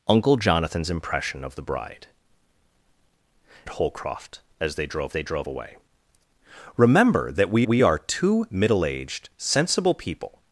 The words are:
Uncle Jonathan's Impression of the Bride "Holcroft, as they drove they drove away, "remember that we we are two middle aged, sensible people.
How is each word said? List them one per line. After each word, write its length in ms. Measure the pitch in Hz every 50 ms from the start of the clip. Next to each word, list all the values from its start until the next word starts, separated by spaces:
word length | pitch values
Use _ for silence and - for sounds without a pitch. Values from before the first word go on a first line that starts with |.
| _
Uncle 280 | - 107 113 - 139 143
Jonathan's 540 | 120 101 101 82 82 82 78 - 85 80 82
Impression 540 | 85 82 - - - 71 - - - 67 67
of 120 | 67 -
the 60 | -
Bride 460 | 69 67 69 64 58 - - - - _ _ _ _ _ _ _ _ _ _ _ _ _ _ _ _ _ _ _ _ _ _ _ _ _ _ _ _ _ - - _ -
"Holcroft, 720 | - - 175 147 - - - - - - - - - - _ _ _ _
as 160 | 82 76 71
they 120 | - 76
drove 260 | 71 - 80 69 67
they 120 | - 80 73
drove 260 | - 80 73 73
away, 320 | 73 67 64 55 - - - _ _ _ _ _ _ _ _ _ _ _ _ _ _ - - - - -
"remember 560 | - 120 117 131 185 240 247 170 82 62 60
that 200 | 71 87 101 92
we 160 | 107 113 120
we 160 | 110 117 123
are 160 | 127 90 78
two 480 | 76 _ - - - 180 190 214 226 226 -
middle 360 | - 95 104 107 110 95 82
aged, 440 | 71 67 65 65 65 - - - - _
sensible 580 | _ - - - 135 160 175 - - 180 185 165
people. 460 | - - - 78 _ - - - _ _ _